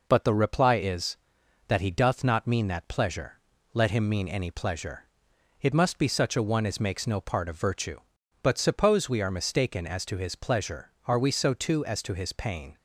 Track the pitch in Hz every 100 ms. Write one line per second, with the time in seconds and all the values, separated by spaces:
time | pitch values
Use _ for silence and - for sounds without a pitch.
0 | _ 123 - 107 107 - 127 117 95 87
1 | - - _ _ _ _ - 101 95 87
2 | 127 - 131 113 - 120 101 90 _ -
3 | 104 - - - _ _ _ 117 110 113
4 | 104 107 90 98 87 - 104 85 80 69
5 | _ _ _ _ _ _ 139 147 180 -
6 | - - 123 131 104 113 104 - 104 92
7 | - 101 - 104 85 80 101 90 - 69
8 | _ _ _ _ - - - - 208 208
9 | - 117 98 90 - 151 127 95 82 92
10 | - 95 92 - - 117 - 73 - _
11 | - 120 139 - 147 127 - 156 104 104
12 | - 90 90 - 117 85 69 -